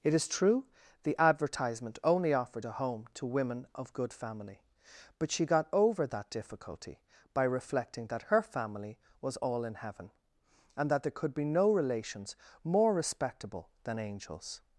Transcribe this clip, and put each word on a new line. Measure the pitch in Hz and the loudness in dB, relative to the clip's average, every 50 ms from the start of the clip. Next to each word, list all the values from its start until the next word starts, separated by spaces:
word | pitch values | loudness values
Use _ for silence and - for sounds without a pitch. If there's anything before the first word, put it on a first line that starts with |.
| - | 4
It | 151 151 | 4 2
is | 160 - | 2 2
true | - - - 185 196 233 262 - _ _ _ - - _ _ _ | 0 -2 2 4 4 4 4 0 _ _ _ -20 -20 _ _ _
the | 156 - - | -2 2 6
advertisement | 160 160 151 - 151 139 - - 135 120 117 113 120 113 110 - - | 6 6 6 4 0 -4 -2 -2 -2 -2 -2 -4 -8 -10 -10 0 4
only | 156 175 185 180 160 143 | 4 4 4 4 2 2
offered | 127 123 - - 113 110 | 2 0 -2 -8 -8 -8
a | 117 | -8
home | 104 - 135 127 120 110 113 - _ | -4 -4 -2 -2 -4 -6 -10 -14 _
to | - 139 | -8 -6
women | 123 123 139 131 123 120 123 123 - _ | -2 0 0 0 0 -4 -6 -10 -12 _
of | - 127 - _ | -12 -12 -8 _
good | - 123 120 - | -4 -4 -4 -6
family; | - 123 113 110 107 101 98 98 _ _ _ _ _ _ - - - - - _ | -10 -10 -8 -8 -10 -12 -14 -16 _ _ _ _ _ _ -20 -20 -20 -20 -20 _
but | _ 160 160 | _ -4 -4
she | - - 170 | 0 -2 2
got | - 170 156 156 - - | 4 4 4 4 4 4
over | 196 208 226 220 185 151 | 6 6 6 4 2 -2
that | 131 127 104 101 _ | -2 -2 -8 -8 _
difficulty | - 117 104 - 110 - - - 80 - - - 67 _ _ _ _ - _ _ _ | -8 -8 -8 -8 -14 -12 -10 -12 -12 -12 -12 -16 -16 _ _ _ _ -20 _ _ _
by | 135 131 | 2 2
reflecting | 127 127 127 - - 143 131 117 - - - 117 | 2 2 0 -2 -2 -2 -2 -2 -2 -10 -12 -8
that | 107 113 113 - - | -6 -6 -8 0 4
her | 214 226 | 4 4
family | 214 - - 139 113 107 104 104 104 104 110 _ _ _ _ _ | 4 2 -4 -4 -4 -4 -6 -8 -10 -10 -12 _ _ _ _ _
was | - 135 127 | -6 -6 -4
all | - - 131 120 120 117 | -2 -2 0 0 0 -2
in | 113 110 | -4 -8
heaven, | - - 107 101 - 90 98 _ _ _ _ _ _ _ _ _ _ _ _ _ | -8 -10 -10 -10 -10 -16 -16 _ _ _ _ _ _ _ _ _ _ _ _ _
and | 135 147 147 | -4 0 2
that | 147 143 - | 2 0 0
there | 147 - | -4 -4
could | - - 151 131 | -2 -4 -4 -2
be | 151 147 | -2 -2
no | 147 151 175 196 214 | 2 4 4 4 6
relations | 214 190 147 131 120 113 113 - - 104 101 - - _ - - - - _ | 4 4 2 2 0 -2 -4 -8 -10 -10 -12 -12 -14 _ -20 -20 -20 -8 _
more | 160 175 208 220 226 202 | 2 4 4 6 6 4
respectable | 170 151 - - _ 139 123 - _ - 98 101 87 - _ _ _ _ | 2 0 -2 -2 _ -4 -4 -4 _ -12 -10 -10 -10 -10 _ _ _ _
than | 120 113 | -6 -4
angels. | 110 110 104 101 98 - - 78 - - - - - _ _ _ | -4 -4 -6 -6 -10 -10 -12 -12 -12 -10 -14 -14 -14 _ _ _